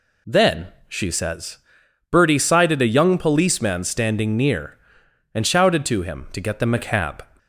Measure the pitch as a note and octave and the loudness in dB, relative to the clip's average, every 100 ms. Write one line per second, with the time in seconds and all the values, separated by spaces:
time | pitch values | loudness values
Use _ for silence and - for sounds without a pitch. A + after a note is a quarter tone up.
0 | _ _ - D3+ G#3+ D#2+ F2 - _ - | _ _ 0 4 4 0 -10 -18 _ -6
1 | F#2 - E2+ E2 - - _ _ _ _ | -4 -4 -6 -6 -12 -18 _ _ _ _
2 | _ E3 E3 D3 - E3+ F3 D3 A#2+ B2 | _ 4 4 2 2 4 4 2 2 4
3 | F3 F3+ E3 D3 F3+ - A2 F2+ F#2 - | 4 2 2 2 0 0 -2 -2 -4 -2
4 | A2 G#2+ G#2+ A2 C#3 F#2+ D2 _ _ _ | -2 0 -2 0 0 -2 -6 _ _ _
5 | _ _ _ A2 A2 F3 F#3 E3+ C3 A2 | _ _ _ -6 0 2 2 2 -2 -4
6 | E2+ C#2 - - G2 G#2 A#2 A#2 - G#2+ | -4 -10 -12 -8 -8 -2 -2 -2 -2 -4
7 | D#2 - - _ | -4 -8 -20 _